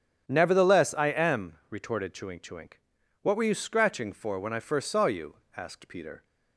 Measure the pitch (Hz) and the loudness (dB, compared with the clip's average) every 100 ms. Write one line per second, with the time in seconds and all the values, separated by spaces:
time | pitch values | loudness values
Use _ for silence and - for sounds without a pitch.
0 | _ _ - 143 170 185 185 190 143 151 | _ _ 0 4 6 6 6 6 4 0
1 | 147 139 165 123 90 - _ 104 - 107 | -2 0 0 0 -4 -14 _ -12 -6 -4
2 | 95 - 98 87 - 87 76 - _ _ | -4 -8 -12 -12 -14 -14 -16 -20 _ _
3 | _ _ - 208 220 202 - 220 214 - | _ _ 0 2 0 -2 -2 2 2 0
4 | 107 - 110 95 104 113 - 147 - 214 | -8 -6 -6 -4 -4 -6 -4 -4 -2 0
5 | 185 92 76 - _ - 87 - - 92 | 0 -2 -8 -16 _ -12 -12 -14 -16 -14
6 | 78 73 _ _ _ | -12 -14 _ _ _